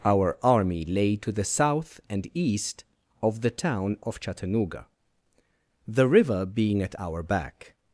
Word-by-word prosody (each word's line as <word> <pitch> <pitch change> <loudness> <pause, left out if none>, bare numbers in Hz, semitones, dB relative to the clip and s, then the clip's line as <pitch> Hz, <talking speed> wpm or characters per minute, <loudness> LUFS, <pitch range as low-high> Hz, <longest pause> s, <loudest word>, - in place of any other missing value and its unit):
Our 100 -3 +3
army 100 -9 +4
lay 100 +5 +1
to 105 +2 -5
the 105 -1 -2
south 150 +8 +1
and 100 -3 -4
east 160 -12 -2 0.4
of 110 +1 0
the 120 -1 +1
town 100 -2 -2
of - - -7
Chattanooga, 100 -2 -4 1.0
the 130 +4 +4
river 145 - +5
being 105 +1 0
at 95 +2 -5
our 85 -3 -7
back. 80 - -5
105 Hz, 145 wpm, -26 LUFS, 95-115 Hz, 1.0 s, river